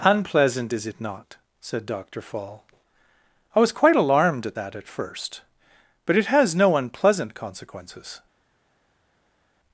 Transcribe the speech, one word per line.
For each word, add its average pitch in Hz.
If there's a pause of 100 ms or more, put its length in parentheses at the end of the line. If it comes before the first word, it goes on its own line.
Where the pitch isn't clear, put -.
"Unpleasant, 139
is 110
it 110
not?" 104 (240)
said 113
Doctor 104
Fall. 104 (880)
"I 214
was 233
quite 320
alarmed 143
at 101
that 101
at 104
first, - (640)
but 170
it 202
has 226
no 185
unpleasant 135
consequences." - (1500)